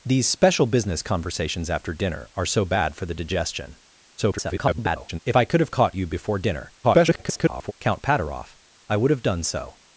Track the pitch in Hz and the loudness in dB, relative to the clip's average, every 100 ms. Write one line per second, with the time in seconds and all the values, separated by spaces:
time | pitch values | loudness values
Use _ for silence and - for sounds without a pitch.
0 | 123 131 120 - 185 175 127 123 101 80 | 2 2 2 4 4 4 2 2 0 -4
1 | - 92 82 - 80 90 80 80 - 80 | -2 -2 -2 -4 -4 -4 -4 -4 -4 -2
2 | 95 73 57 - 87 113 92 98 78 - | -2 -4 -8 -6 0 0 2 2 0 -2
3 | 87 82 80 90 78 - 65 - _ _ | -8 -6 -4 -2 -4 -6 -12 -18 _ _
4 | _ - 107 - - 90 131 - 104 82 | _ -2 0 0 -4 -2 -2 0 -2 -4
5 | - 82 - - - 165 160 - 104 92 | -6 -6 2 2 4 2 2 2 2 2
6 | 90 85 - 101 95 73 - _ - 170 | -4 -4 -2 0 0 -2 -8 _ 4 6
7 | 170 - - - 165 - - - 120 90 | 4 0 -4 -2 -2 -2 -10 -4 -2 -2
8 | - 143 76 65 57 - _ _ - 107 | 0 0 0 -6 -10 -20 _ _ -2 2
9 | 127 139 117 87 82 78 65 - _ | 2 2 0 0 -2 -4 -8 -14 _